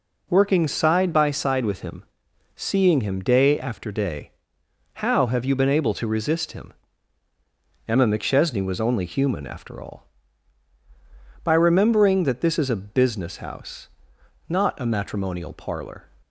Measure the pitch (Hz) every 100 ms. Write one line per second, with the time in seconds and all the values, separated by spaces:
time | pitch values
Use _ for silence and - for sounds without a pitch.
0 | _ _ _ 180 202 180 156 - 156 180
1 | 185 160 147 143 139 131 113 95 85 90
2 | - _ _ _ _ - - 196 185 151
3 | 104 95 95 123 139 147 131 113 113 101
4 | 98 76 - _ _ _ _ _ _ -
5 | 220 233 120 123 127 135 135 147 135 98
6 | 113 110 110 165 - - - - _ _
7 | _ _ _ _ _ _ _ _ - 120
8 | 120 107 - 135 160 117 95 92 113 120
9 | 87 - 139 85 67 - - - - -
10 | _ _ _ _ _ _ _ _ _ -
11 | - - - - - 165 170 175 220 220
12 | 202 190 147 120 170 160 131 107 101 -
13 | 127 110 85 - 78 - - - - _
14 | - _ - _ - 180 202 - 120 107
15 | 98 104 95 90 78 - - 80 58 -
16 | - _ _